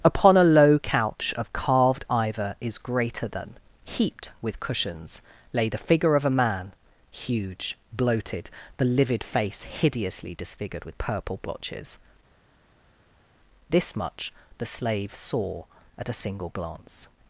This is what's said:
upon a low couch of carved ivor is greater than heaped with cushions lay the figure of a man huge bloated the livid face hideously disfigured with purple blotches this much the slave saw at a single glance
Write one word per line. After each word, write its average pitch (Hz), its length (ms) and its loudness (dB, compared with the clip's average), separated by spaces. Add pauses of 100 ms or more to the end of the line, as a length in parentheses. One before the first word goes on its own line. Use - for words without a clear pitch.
upon - 320 8
a 185 80 8
low 147 360 8
couch - 580 -2
of - 160 -6
carved 131 560 2
ivor 110 500 -2
is 120 200 -4
greater 120 480 -2
than 92 320 -10 (240)
heaped - 480 -4 (100)
with 113 180 -4
cushions - 640 -6 (320)
lay 113 160 0
the - 80 -4
figure 160 380 2
of 143 100 2
a 131 100 2
man 98 380 -2 (380)
huge 101 640 -6 (160)
bloated 117 560 -2 (280)
the 135 80 2
livid 123 380 2
face 107 380 -2
hideously 95 720 -2
disfigured - 520 -8
with 80 140 -16
purple 95 440 -4
blotches - 560 -8 (1700)
this - 260 2
much - 380 -6 (240)
the 117 80 -6
slave 107 480 -2
saw 90 500 -2 (340)
at - 120 -6
a - 100 0
single 95 300 2
glance - 580 -4 (220)